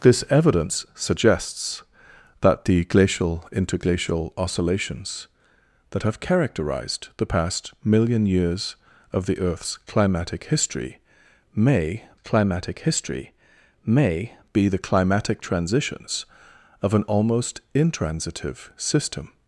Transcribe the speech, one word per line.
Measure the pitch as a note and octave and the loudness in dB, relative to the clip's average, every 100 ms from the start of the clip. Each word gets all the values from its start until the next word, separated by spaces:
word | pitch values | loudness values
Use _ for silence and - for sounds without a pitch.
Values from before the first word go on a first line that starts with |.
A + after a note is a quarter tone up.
This | C3 A#2 - | 6 6 2
evidence | C#3 E3 F2+ D#2 - - | 4 4 2 -2 -6 -10
suggests | - - F2 A2+ F2+ - - - - - _ - - - _ | -12 -4 2 4 4 -2 -10 -10 -10 -16 _ -20 -20 -20 _
that | G2 - | 2 2
the | - F2+ | 2 2
glacial | E2+ G2 F#2+ - F2+ E2 - | 4 4 4 2 -2 -4 -6
interglacial | - F#2 F2 F2 F2 - E2 D#2+ | -4 -2 -2 0 -2 -2 -4 -4
oscillations | - F2+ - F2 G2 - - G2 - - _ _ _ _ _ _ | -6 -4 -2 0 -2 -4 -10 -12 -14 -16 _ _ _ _ _ _
that | G2 | -4
have | G#2+ - | -4 -4
characterized | - F3+ C#3+ - D2 C2+ - - - - | -2 0 0 -2 -4 -4 -6 -10 -10 -6
the | F2+ | -2
past | F#2+ E2+ - - - | 0 -2 -4 -10 -6
million | G#2+ G#2+ A#2 A#2 | 2 4 4 2
years | G#2 F2+ F2 F2+ - - _ _ _ | 2 2 2 -2 -8 -12 _ _ _
of | - F#2 | -4 -2
the | - | -2
earth's | F2+ D#2+ - - | -2 -4 -8 -12
climatic | - - G2+ F2 E2+ F2 | -4 2 2 2 -4 -8
history | - D3+ - C2 B1 - _ _ _ _ _ | -2 -2 -2 -4 -8 -12 _ _ _ _ _
may | - A#2+ A#2+ D#2 A2 - | 2 4 4 0 -4 -10
climatic | _ - A2+ G2+ F2+ - - | _ -2 2 2 0 -6 -4
history | - - - C2 - _ _ _ _ _ | -2 -2 -6 -10 -12 _ _ _ _ _
may | - B2 B2 E2 A2+ - _ | 0 2 2 0 -6 -14 _
be | G#2+ G2 | 2 2
the | F#2 | 0
climatic | - G2 F#2 G2+ - G#2+ | 0 2 4 0 -2 -6
transitions | - F2+ E2+ B2 - - - - - - - - _ _ | -4 -4 0 -2 -2 -10 -10 -10 -10 -20 -20 -20 _ _
of | G2+ | 0
an | G#2 | 0
almost | - G#2 A2+ A#2 A#2+ - _ | 2 0 2 0 -4 -10 _
intransitive | C3+ E3 - D#2+ D#2+ E2+ - D2 B1+ - - | 0 0 0 -6 -4 -8 -8 -10 -10 -18 -10
system. | - D3+ - - D#2 _ | -2 -2 -2 -10 -14 _